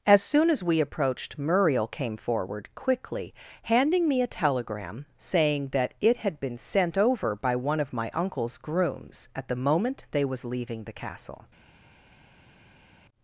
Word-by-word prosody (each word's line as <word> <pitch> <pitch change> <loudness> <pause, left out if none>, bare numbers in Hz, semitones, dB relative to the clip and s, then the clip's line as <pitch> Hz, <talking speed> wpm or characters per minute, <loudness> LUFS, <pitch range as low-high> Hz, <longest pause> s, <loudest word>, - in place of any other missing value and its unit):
As 205 -1 +9
soon 305 +8 +6
as 295 - +2
we 165 -2 +2
approached 140 -2 -1
Muriel 155 - +3
came 115 -1 -5
forward 105 -3 -4
quickly, 260 -1 -3 0.3
handing 295 +10 +3
me 260 -4 +2
a - - -1
telegram, 120 - -2
saying 150 -5 +1
that 130 -2 0
it 230 +3 +5
had 200 -10 -4
been 130 -3 -5
sent 180 +6 +2
over 215 - +2
by 125 +4 -1
one 145 +5 -1
of 145 -3 -3
my 115 -2 -3
uncle's 165 -9 -2
grooms 165 0 -2
at 135 - -7
the 125 - -2
moment 160 - 0
they 145 -2 +1
was 130 -2 -2
leaving 120 -2 -6
the - - -11
castle. - - -7
145 Hz, 155 wpm, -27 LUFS, 125-200 Hz, 0.3 s, As